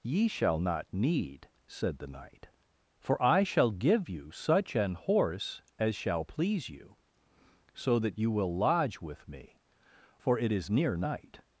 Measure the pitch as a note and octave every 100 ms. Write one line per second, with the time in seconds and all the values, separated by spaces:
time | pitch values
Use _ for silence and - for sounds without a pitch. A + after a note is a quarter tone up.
0 | A#2 E3+ A3+ - G2+ D#2+ F2+ D#2+ - F#2
1 | C3 E3+ D2+ C#2 - _ _ - G2+ D2
2 | C#2+ C2 - - - _ _ _ _ _
3 | - C3 B2+ E3+ G3+ - B2 F#2 B2 A3
4 | E3 E2 C#2+ - - F3 G3+ A#2 G2+ F#2
5 | - G#3 G2+ F#2 - - _ - A2 G#2
6 | G#2+ E2+ - - F#3+ G#3 - C#2+ - -
7 | _ _ _ _ _ _ _ - - A#2+
8 | A2 G2+ A2+ G#2+ F#2+ F2 A2+ E3+ C#3 -
9 | D#2+ C#2+ - C#2 - _ _ _ _ -
10 | - _ - B2 A#2 G#2 E2 A2+ D#3+ F2
11 | F#2 C#3 - - _ _